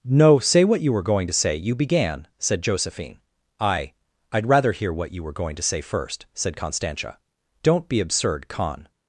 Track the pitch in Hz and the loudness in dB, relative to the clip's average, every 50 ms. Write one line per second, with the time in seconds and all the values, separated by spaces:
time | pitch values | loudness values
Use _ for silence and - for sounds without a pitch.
0 | _ 123 131 143 156 156 151 131 - - - 175 185 202 226 - 160 143 117 101 | _ 4 6 8 8 8 8 8 6 4 4 4 4 4 2 0 0 0 0 0
1 | 85 107 104 98 92 85 85 - - 87 78 78 82 110 123 120 147 131 170 170 | 0 0 0 0 0 -2 -2 -2 0 -2 -2 -2 -2 -4 -2 -2 -2 0 0 0
2 | 117 82 76 67 78 _ _ _ - - 107 87 87 113 101 90 - - - - | 0 0 -4 -8 -12 _ _ _ -2 -2 -2 -2 0 -2 -2 -2 -2 -6 -8 -10
3 | 82 65 - _ _ _ _ _ _ _ _ _ 110 101 95 80 69 69 _ _ | -14 -14 -14 _ _ _ _ _ _ _ _ _ -2 0 0 -2 -4 -8 _ _
4 | _ _ _ _ _ _ - 110 107 120 135 143 131 120 95 - 110 90 80 82 | _ _ _ _ _ _ -4 -2 2 4 4 4 4 2 -2 0 -4 -4 -2 -4
5 | 85 - - 90 80 78 73 - 87 80 76 76 80 - 95 78 71 - - 90 | -6 -6 -8 -10 -10 -10 -6 -6 -6 -6 -6 -4 -4 -4 -4 -6 -6 -4 -6 -6
6 | 65 - - - - _ _ - - 95 78 - - 78 - - - 82 76 - | -4 -6 -10 -14 -14 _ _ -6 -6 -6 -6 -6 -8 -6 -6 -6 -6 -6 -6 -8
7 | - 55 - _ _ _ _ _ _ _ _ _ - 156 165 180 165 _ 131 110 | -10 -12 -14 _ _ _ _ _ _ _ _ _ 2 2 2 2 0 _ -2 -2
8 | 92 82 - - - 104 78 71 - _ - - 92 78 67 67 - _ _ _ | 0 0 -2 -2 -2 -2 -2 -4 -8 _ -6 -4 -4 -4 -4 -8 -16 _ _ _
9 | _ | _